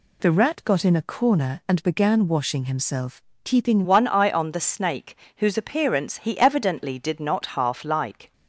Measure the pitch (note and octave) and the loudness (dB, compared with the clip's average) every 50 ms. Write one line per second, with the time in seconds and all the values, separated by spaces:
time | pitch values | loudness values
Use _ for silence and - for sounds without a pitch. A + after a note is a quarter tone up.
0 | _ _ _ _ - F3 D#3+ F3+ A3+ D4 E4+ - _ - G3+ F3 - F#3 E3+ E3 | _ _ _ _ 2 2 4 4 2 2 0 -4 _ 0 0 2 4 2 2 2
1 | - - - - B3 A#3+ G#3+ D#3 C3+ C3 C3+ - _ - F#3 E3+ _ F3+ E3+ - | 0 -6 -6 -2 2 2 2 2 0 -2 -6 -8 _ -2 -2 0 _ -2 0 2
2 | G3+ G#3 A3 A3 G#3 E3 E3 D3+ C#3 - - C#3 C3 B2+ C3 C3 - - C#3+ C3 | 2 2 2 2 2 0 0 -2 -2 -2 -4 -4 -4 -4 -4 -4 -4 -4 -4 -4
3 | B2+ B2+ - - _ - - _ _ - C4 B3 A#3+ - A3 G3+ F#3 F3 F#3+ G#3 | -6 -8 -10 -16 _ -20 -20 _ _ 0 0 2 2 4 2 2 4 4 4 4
4 | - - - G3+ G3+ G3+ - E3+ D#3+ D#3+ D#3 F3 - - - - G3 F3 C#3+ - | 4 4 2 2 2 2 2 0 -2 -2 -4 -4 -6 -6 -4 -2 -2 -2 -2 -4
5 | - - - _ - - _ _ G#3 G#3+ F#3 - - - - D#4 D#4 B3+ E3 C#3 | -10 -14 -20 _ -20 -20 _ _ -2 0 0 -2 -6 -4 -4 -2 0 0 0 0
6 | C#3+ - - - - - F3 - A#3+ C#4 C4+ D4 A#3 G3 E3+ C3 - C#3 C3 B2+ | -2 -4 -12 -8 -6 -6 0 4 2 4 4 2 -2 -2 -4 -2 -8 -8 -8 -6
7 | - D#3 D#3 D#3 D3+ D3 E3+ - - - - C#3+ B2+ B2 B2 - - D3+ D#3 D#3 | -6 -6 -6 -4 -4 -4 -4 -4 -6 -8 -4 -2 -2 -2 -2 -4 -4 -4 -4 -2
8 | C3+ A2 - _ - _ _ _ _ | -4 -6 -10 _ -20 _ _ _ _